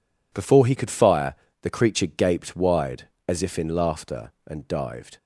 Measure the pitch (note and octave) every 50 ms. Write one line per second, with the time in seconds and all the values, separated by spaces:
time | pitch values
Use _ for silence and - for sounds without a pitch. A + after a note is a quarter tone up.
0 | _ _ _ _ _ _ _ G#2 G2 - C3+ C#3 B2 A#2+ C3+ - - - - -
1 | A#2 G2+ F2 D2 C#2 C#2 C2+ _ _ _ _ _ _ - - - B2 A2+ - -
2 | G2 D#2+ - - G2+ F2+ F2 E2 - - - E2+ F2+ F2+ F2 E2 C#2+ C2 B1 -
3 | - _ _ _ _ - F#2 D#2+ F2+ F2+ - - E2 D#2+ E2 E2+ E2+ E2 D#2 -
4 | - - C#2+ A#1 A1 A1+ _ _ _ - - - - _ F2 D2+ C2+ A#1+ A#1+ A#1
5 | A1+ - - _ _